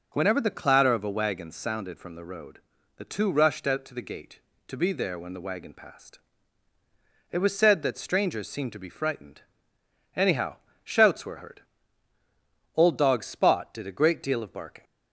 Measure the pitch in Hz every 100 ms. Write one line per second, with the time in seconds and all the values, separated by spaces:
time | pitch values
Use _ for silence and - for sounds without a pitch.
0 | _ 139 175 233 220 - 147 135 131 117
1 | 104 101 107 92 82 - 113 110 92 80
2 | 90 85 85 90 71 - _ _ _ _
3 | - - 208 147 156 - 143 135 135 123
4 | 101 90 73 - _ _ - 127 180 147
5 | 101 87 87 92 90 92 76 - - -
6 | - - _ _ _ _ _ _ _ _
7 | _ _ _ 180 196 - 214 185 143 -
8 | - 190 202 110 95 - 127 101 90 -
9 | 156 151 73 - _ _ _ _ _ _
10 | _ - 196 135 90 - _ _ - -
11 | 214 - 98 78 - - _ _ _ _
12 | _ _ _ _ _ _ _ - 175 135
13 | 139 123 - - 180 98 - - 98 92
14 | 156 151 139 120 107 95 80 - _ _
15 | _